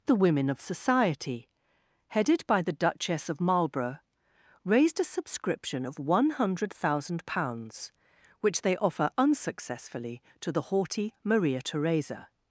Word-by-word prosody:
The 275 - +6
women 160 -9 +4
of 135 -1 -2
society, 175 - 0 0.6
headed 300 +10 +3
by 205 -6 +4
the - - -2
Duchess 170 +1 -1
of 160 - -4
Marlborough, 160 -8 +1 0.7
raised 270 - +5
a - - +4
subscription 155 - -4
of 135 +4 -9
one 180 - +3
hundred 210 - -1
thousand 150 +3 -2
pounds, 115 -10 -5 0.5
which 210 -1 +1
they 190 -2 +3
offer 165 -7 +1
unsuccessfully 125 - -1 0.2
to - - -4
the 165 - -1
haughty 195 +4 -1
Maria 185 - +2
Theresa. 155 +1 -2
170 Hz, 130 wpm, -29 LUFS, 140-215 Hz, 0.7 s, The